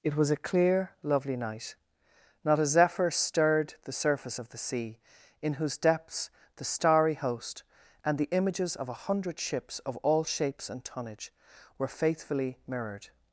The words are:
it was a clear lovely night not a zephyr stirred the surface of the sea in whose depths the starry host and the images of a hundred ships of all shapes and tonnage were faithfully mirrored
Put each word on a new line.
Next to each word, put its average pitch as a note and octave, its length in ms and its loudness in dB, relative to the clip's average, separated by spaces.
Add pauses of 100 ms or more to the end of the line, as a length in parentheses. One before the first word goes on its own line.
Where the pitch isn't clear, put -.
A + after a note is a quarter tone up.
it D3 120 -2
was D3 160 2
a D3+ 40 4
clear F3+ 560 2 (120)
lovely C#3 320 0
night A2+ 400 -6 (680)
not D3+ 160 4
a D#3 60 4
zephyr E3+ 460 4
stirred D#3 720 2
the - 80 -10
surface C3+ 500 -2
of A#2 100 -10
the - 80 -16
sea A2+ 420 -6 (420)
in D3+ 140 -2
whose D3 220 -2
depths - 520 0 (260)
the - 100 -12
starry D#3+ 500 4
host A#2+ 480 -6 (420)
and D3+ 120 0
the D3 140 -2
images F#3 460 0
of C3 100 -6
a B2+ 60 -8
hundred F#3+ 460 -4
ships - 400 -6
of B2 180 -8
all D#3 260 2
shapes - 460 -4
and B2+ 160 -8
tonnage - 480 -10 (440)
were C3+ 120 -2
faithfully C#3+ 760 -2
mirrored A2+ 440 -8 (240)